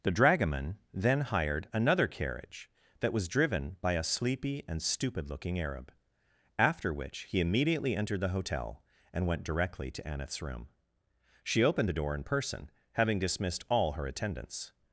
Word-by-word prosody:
The - - +2
dragoman 75 +6 +5
then 125 +9 +3
hired 75 - 0
another 110 +1 +5
carriage - - -7 0.3
that - - +1
was 105 -6 0
driven 75 0 +1
by 90 - +2
a 80 -2 0
sleepy 135 - 0
and 80 -1 -5
stupid 85 - 0
looking 90 +5 -4
Arab, 70 -6 -6 0.7
after - - +4
which 70 -3 -7
he - - +1
immediately 130 - +3
entered 105 -2 -2
the 95 -1 0
hotel 75 -10 -4 0.3
and 90 +2 0
went 85 -3 -1
directly 85 -4 -2
to - - -10
Aneth's 70 -2 -5
room. - - -9 0.7
She - - +4
opened - - +4
the - - 0
door 75 -2 -2
in 70 - -6
person, 140 - -2 0.2
having 110 -3 +3
dismissed 90 -1 -1
all 120 -3 +3
her 70 -4 -5
attendants. 65 - -6
90 Hz, 160 wpm, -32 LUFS, 75-110 Hz, 0.7 s, dragoman